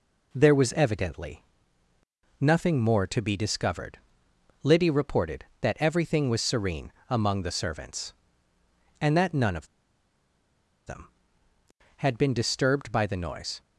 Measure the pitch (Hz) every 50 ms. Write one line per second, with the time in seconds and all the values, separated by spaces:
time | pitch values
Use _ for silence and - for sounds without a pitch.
0 | _ _ _ _ _ _ _ 131 147 151 147 139 131 113 - 165 151 113 107 -
1 | 95 85 73 - 82 76 71 - _ _ _ _ _ _ _ _ _ _ _ _
2 | _ _ _ _ _ _ _ _ 139 147 165 165 - 180 165 131 113 113 117 104
3 | 95 - - 123 101 107 101 92 107 104 - - - 101 87 - 98 - - -
4 | _ _ _ _ _ _ _ _ _ _ _ _ - 135 160 170 180 170 139 143
5 | 139 - - 123 87 78 73 64 - _ _ _ - 113 101 - 151 160 151 175
6 | 165 - - 156 147 127 117 113 - - - 117 98 95 85 73 64 - _ _
7 | _ _ 127 117 104 101 98 98 87 87 - - - 90 78 - - - - -
8 | - - _ _ _ _ _ _ _ _ _ _ _ _ _ _ _ _ _ _
9 | 147 147 151 170 185 165 156 143 120 104 87 80 - _ _ _ _ _ _ _
10 | _ _ _ _ _ _ _ _ _ _ _ _ _ _ _ _ _ - - -
11 | - - _ _ _ _ _ _ _ _ _ _ _ _ _ _ _ _ _ _
12 | - 139 120 - 143 139 123 120 113 - - - 143 131 139 143 - 113 104 113
13 | 107 101 - 90 85 76 67 101 - - - - _ _ _